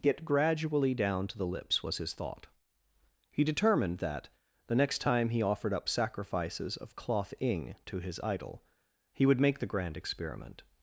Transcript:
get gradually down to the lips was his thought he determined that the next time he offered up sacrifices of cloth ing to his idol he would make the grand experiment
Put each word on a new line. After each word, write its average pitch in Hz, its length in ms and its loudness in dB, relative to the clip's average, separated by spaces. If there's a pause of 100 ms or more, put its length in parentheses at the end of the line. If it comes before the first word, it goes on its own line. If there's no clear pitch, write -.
get 143 240 2
gradually 151 680 2
down 98 340 2
to - 100 -10
the 98 100 0
lips - 360 -2
was 80 140 -4
his 80 160 -4
thought - 340 -8 (800)
he - 140 0
determined 147 560 2
that 76 300 -4 (380)
the 117 80 2
next 139 240 2
time 120 300 2
he 113 120 0
offered 104 320 2
up 92 140 -4
sacrifices 95 880 -2
of - 180 -14
cloth - 440 -2
ing 90 360 -2 (100)
to - 140 -6
his 90 220 -6
idol 90 420 -4 (500)
he 135 140 4
would 131 140 6
make 143 180 4
the 117 80 -4
grand 90 300 -2
experiment 65 680 -8 (200)